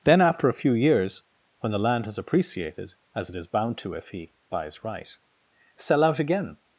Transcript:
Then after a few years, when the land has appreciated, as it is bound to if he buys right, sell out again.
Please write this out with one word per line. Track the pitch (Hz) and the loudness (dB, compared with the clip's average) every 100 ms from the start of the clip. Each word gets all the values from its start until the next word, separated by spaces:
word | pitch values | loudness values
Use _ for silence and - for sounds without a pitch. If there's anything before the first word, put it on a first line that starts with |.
Then | 143 175 | 6 6
after | 170 156 135 | 6 4 0
a | |
few | - 143 | 2 2
years, | 117 143 123 95 - _ _ _ _ | 4 4 4 2 -6 _ _ _ _
when | 117 | -4
the | 104 | 0
land | 110 120 | 0 0
has | 107 104 | -4 -10
appreciated, | - 175 185 - 80 - 95 _ _ | 0 0 0 -6 -8 -10 -16 _ _
as | - 90 | -8 -8
it | 90 | -10
is | 85 | -4
bound | 107 117 113 | -2 -2 -4
to | 98 | -8
if | 80 - | -10 -10
he | 92 82 _ _ | -14 -14 _ _
buys | 90 78 - | -8 -8 -10
right, | 110 98 - - _ _ _ _ _ - | -12 -12 -14 -20 _ _ _ _ _ -14
sell | - 147 | 0 4
out | 160 151 | 4 2
again. | 147 190 113 76 _ | -2 -2 -4 -12 _